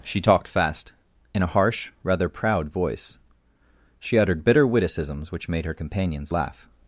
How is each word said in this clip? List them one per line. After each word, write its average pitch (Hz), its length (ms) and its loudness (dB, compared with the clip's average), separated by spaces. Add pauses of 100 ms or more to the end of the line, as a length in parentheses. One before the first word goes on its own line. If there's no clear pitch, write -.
She - 180 -4
talked 98 260 4
fast, - 440 -2 (420)
in 95 100 2
a 90 40 0
harsh, 104 440 0 (120)
rather 92 260 0
proud 92 400 -2
voice. 80 480 -6 (840)
She - 180 0
uttered 90 260 2
bitter 139 220 6
witticisms 85 640 -2
which - 180 -8
made 82 160 -2
her 80 80 -4
companions 80 600 -4
laugh. 80 380 -4 (180)